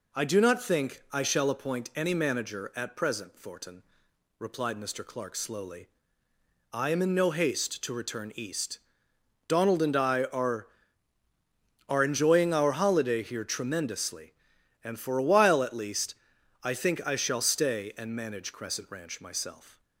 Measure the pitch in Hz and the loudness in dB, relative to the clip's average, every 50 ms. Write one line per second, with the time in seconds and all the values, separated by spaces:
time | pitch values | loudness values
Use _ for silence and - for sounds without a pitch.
0 | _ _ _ 135 147 139 165 202 220 240 240 240 - - 180 151 135 127 - - | _ _ _ -2 0 4 6 6 6 6 4 2 2 0 0 0 0 -2 -6 -12
1 | - _ - 139 135 - - 156 139 139 131 - - 135 127 123 117 - _ 151 | -16 _ -4 -2 0 2 2 2 2 2 0 -2 -4 -6 -4 -4 -6 -8 _ -4
2 | 156 175 180 165 156 143 127 123 110 - 107 98 98 - - 127 123 - - - | -2 -2 0 0 0 0 0 -2 -4 -6 -8 -8 -10 -8 -8 -8 -8 -8 -4 -2
3 | 165 151 117 98 95 87 - - - 104 87 87 - 90 90 92 _ _ _ _ | -2 -2 -2 -2 -8 -14 -18 -16 -16 -16 -14 -14 -14 -16 -16 -20 _ _ _ _
4 | _ _ _ _ _ _ _ _ 110 110 - - 123 117 113 104 104 101 - - | _ _ _ _ _ _ _ _ -12 -12 -6 -4 -4 -4 -4 -6 -8 -8 -8 -10
5 | 101 - - 123 104 90 - - - - 113 104 98 90 87 87 101 _ _ _ | -12 -10 -10 -12 -12 -8 -8 -8 -8 -6 -8 -8 -8 -10 -12 -14 -18 _ _ _
6 | _ _ _ _ _ _ _ _ _ _ _ _ _ _ - 117 127 147 165 175 | _ _ _ _ _ _ _ _ _ _ _ _ _ _ -6 -2 0 0 2 2
7 | 185 185 185 185 185 180 151 165 170 135 95 - - - - - - - 123 120 | 2 2 4 4 4 2 2 2 0 2 2 0 -4 -6 -6 -8 -8 -6 -6 -6
8 | 110 - - 117 104 110 - - 117 95 - - - - - - _ _ _ _ | -6 -6 -8 -8 -10 -10 -10 -10 -10 -8 -6 -6 -6 -6 -8 -14 _ _ _ _
9 | _ _ _ _ _ _ _ _ _ - 160 170 190 202 190 160 160 151 139 139 | _ _ _ _ _ _ _ _ _ 2 2 4 6 4 4 4 2 2 2 2
10 | 131 131 131 127 131 - - 131 127 123 120 110 101 - _ _ _ _ _ _ | 2 4 2 2 0 0 0 0 0 0 0 -2 -6 -14 _ _ _ _ _ _
11 | _ _ _ _ _ _ _ _ _ _ _ _ _ _ _ _ _ - 139 139 | _ _ _ _ _ _ _ _ _ _ _ _ _ _ _ _ _ -2 2 2
12 | 135 139 147 139 147 156 165 175 175 170 165 151 147 147 131 147 190 202 190 160 | 2 2 2 2 6 6 6 6 6 4 2 4 4 2 2 2 2 4 4 4
13 | 131 123 120 113 104 - 123 113 107 - - - 127 127 151 170 156 117 101 - | 4 2 0 -2 -2 -4 -6 -6 -4 -4 -4 -4 -2 -2 -2 -2 -2 -4 -4 -4
14 | - - 92 80 78 - _ _ _ _ _ _ _ _ _ _ - 117 113 - | -6 -6 -8 -10 -18 -20 _ _ _ _ _ _ _ _ _ _ -12 -10 -10 -8
15 | - 131 131 131 131 147 196 208 214 196 165 139 127 117 117 117 107 104 101 - | -4 -2 0 0 4 6 6 8 8 8 6 4 2 -2 -4 -6 -6 -4 -4 -4
16 | - - - _ _ _ _ _ _ _ _ _ - 123 127 - - 180 170 - | -4 -6 -8 _ _ _ _ _ _ _ _ _ -4 -4 -4 2 2 0 0 0
17 | - 147 139 127 - - 131 120 - - - - 156 135 117 107 98 107 - - | -2 -2 -2 0 0 0 0 0 2 0 2 2 2 2 2 -2 -4 -8 -10 -10
18 | 113 113 113 117 113 110 104 95 92 - - - 110 92 - - 98 _ 98 95 | -8 -6 -6 -6 -6 -6 -8 -8 -10 -12 -12 -10 -8 -8 -8 -8 -8 _ -14 -14
19 | 85 85 - - - 90 90 - - 90 80 80 - - - _ _ _ _ _ | -12 -14 -14 -14 -14 -8 -8 -6 -8 -8 -12 -16 -20 -20 -20 _ _ _ _ _